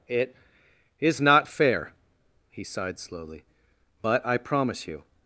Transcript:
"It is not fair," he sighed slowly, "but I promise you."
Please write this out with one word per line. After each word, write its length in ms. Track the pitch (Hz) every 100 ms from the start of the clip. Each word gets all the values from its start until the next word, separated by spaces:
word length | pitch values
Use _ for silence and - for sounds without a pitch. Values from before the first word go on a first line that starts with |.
| _
"It 280 | 120 127 - _ _ _ _ _ _
is 220 | 156 147
not 260 | 143 147
fair," 480 | - - 143 95 - _ _ _ _ _ _
he 140 | -
sighed 360 | 98 - 92 90
slowly, 460 | - 87 80 80 _ _ _ _ _ _
"but 240 | 110 120
I 120 | 120 123
promise 500 | - 143 127 107 -
you." 160 | 76 _ _